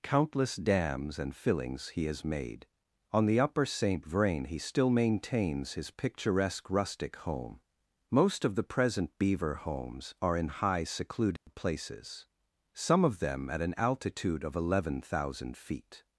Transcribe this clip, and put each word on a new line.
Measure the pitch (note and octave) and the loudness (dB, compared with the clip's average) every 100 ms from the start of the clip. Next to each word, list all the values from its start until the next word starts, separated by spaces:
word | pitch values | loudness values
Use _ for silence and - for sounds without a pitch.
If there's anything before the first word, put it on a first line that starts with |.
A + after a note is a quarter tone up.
Countless | - C#3+ D3+ C#3 B2+ | 4 2 4 2 0
dams | - G#2 G2 D#2+ C2+ D2 D2 | 0 2 4 2 -2 -4 -4
and | C#2 | -6
fillings | C#2 C3 E2 B1 C2+ - | -2 0 0 -2 -8 -6
he | - | -2
has | D#2 D2 | -2 -2
made. | D#2 D2+ A#1+ A1 - _ _ _ _ | -4 -4 -6 -10 -18 _ _ _ _
On | G#2+ | 2
the | G#2+ A2+ | 4 4
upper | D3 - | 2 0
Saint | C3+ - G#2 F2 | -2 0 0 0
Vrain | D2+ F2+ G#2 D#2+ C2 | 0 2 4 2 -2
he | D#2+ | -6
still | - - C3 | -2 2 4
maintains | A#2+ A#2 G#2+ - B2 F2+ C#2 C#2 | 4 4 2 0 0 0 -2 -4
his | - D#2 | -8 -10
picturesque | - B2+ - A2+ F#2+ G2 - - | -6 -6 -2 0 2 0 -2 -2
rustic | F#2+ G2 - C#2+ - | 0 0 -4 -8 -6
home. | - C#2 A#1 G#1+ _ _ _ _ _ | -6 -6 -6 -14 _ _ _ _ _
Most | A#2+ G3 - | 2 2 2
of | C3 G2 | -2 -2
the | |
present | - - B2+ G2+ F2 _ | -2 0 2 2 -4 _
beaver | G2 F#2 E2 C#2+ | 0 2 0 -4
homes | - C#2 B1 B1+ - - | -4 -6 -6 -10 -14 -2
are | F2+ E2+ | 0 2
in | D#2+ | 0
high, | D2+ G2+ F2+ | 0 0 0
secluded | E2 - - - G#2+ E2+ - | -2 -6 -6 0 0 0 -12
places, | - F#2+ D2+ - G#1+ - - - _ _ _ _ | -6 -4 -4 -6 -14 -14 -16 -18 _ _ _ _
some | - - F3 | -10 2 6
of | E3 F#2 | 6 2
them | D2 C2+ C2+ | -2 -2 -4
at | D#2+ | -2
an | E2+ E2+ | -2 0
altitude | A#2 C3 G2+ - G2 D#2 | 0 0 -4 -2 -2 -2
of | D#2 E2+ | -2 -2
eleven | E2+ F#2+ D#2+ C2+ | 2 2 0 -4
thousand | - D#2+ C#2+ C2 B1+ B1 | -2 -2 -2 -6 -10 -10
feet. | - C#2+ _ - _ | -8 -10 _ -20 _